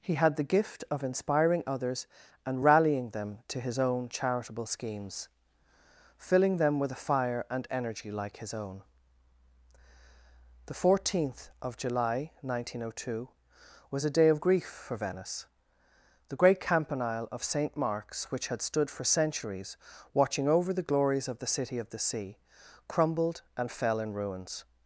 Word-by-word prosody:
He 180 -5 -1
had 160 -1 +5
the 150 - 0
gift 190 +9 +1
of 145 -1 -3
inspiring 150 +6 +2
others 130 -1 -3 0.4
and 130 +1 -2
rallying 150 -5 +7
them 105 0 -7
to 130 - -4
his 125 0 -4
own 125 -1 +1
charitable 120 -2 -3
schemes, 105 -4 -6 0.9
filling 190 +1 +4
them 145 -3 +3
with 140 -1 0
a 130 - -9
fire 125 -4 +1
and 130 0 -4
energy 115 -4 -4
like 105 0 -6
his 110 -1 -8
own. 100 -3 -8 1.8
The - - -9
fourteenth 180 -6 +2
of 125 -2 -6
July, 125 +4 -1
nineteen 120 -2 -5
oh 115 -1 -6
two, 120 +1 -6 0.6
was 140 +2 -2
a 150 - +2
day 160 +2 +7
of 155 -1 +4
grief 185 0 +3
for 120 - -9
Venice. 95 -3 -6 0.8
The 135 - -7
great 185 +3 +7
campanile 125 -9 0
of 125 0 -6
Saint 150 0 -1
Mark's, 105 -7 -3
which - - -3
had - - -4
stood 150 -2 +1
for 130 - -9
centuries 120 - +1 0.3
watching 140 0 +3
over 175 +5 +4
the 185 -2 -3
glories 140 -2 +2
of 125 -3 -6
the 125 - -9
City 125 0 -1
of 115 - -6
the 110 - -10
Sea, 105 -3 -2 0.5
crumbled 165 +1 +1 0.2
and 125 -1 -3
fell 115 -2 0
in 110 -1 -4
ruins. 100 -3 -6
130 Hz, 155 wpm, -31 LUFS, 115-150 Hz, 1.8 s, rallying